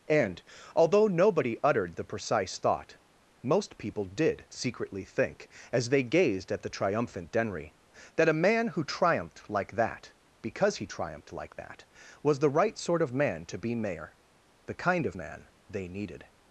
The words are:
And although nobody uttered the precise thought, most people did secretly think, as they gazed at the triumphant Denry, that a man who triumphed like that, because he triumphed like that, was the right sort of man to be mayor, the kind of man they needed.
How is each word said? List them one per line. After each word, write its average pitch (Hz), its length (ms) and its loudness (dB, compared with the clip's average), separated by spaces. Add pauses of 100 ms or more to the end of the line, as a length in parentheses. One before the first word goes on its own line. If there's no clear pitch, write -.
And 123 340 2 (340)
although 196 320 6
nobody 165 560 4
uttered 104 320 2
the 101 80 -6
precise - 540 -2
thought, 85 400 0 (460)
most 170 340 0
people 104 280 -6
did 98 440 -2
secretly 107 540 -6
think, - 500 -4 (180)
as 120 180 0
they 139 120 4
gazed 120 500 2
at 101 120 -4
the 104 100 -8
triumphant 101 560 -4
Denry, 98 460 -4 (400)
that 165 120 6
a 160 60 4
man 220 360 2
who 160 140 -4
triumphed 143 640 -2
like 101 260 -2
that, 98 380 -2 (300)
because 170 360 0
he 101 100 -8
triumphed 82 480 -10
like 78 220 -10
that, - 280 -16 (400)
was 143 160 2
the 151 80 4
right 156 300 2
sort 170 240 0
of 131 100 -2
man 117 360 0
to 101 100 -10
be 113 180 -4
mayor, 90 400 -6 (480)
the 104 100 -10
kind 175 320 0
of 95 120 -4
man 76 340 -12 (180)
they 95 220 -8
needed. 90 380 -10 (240)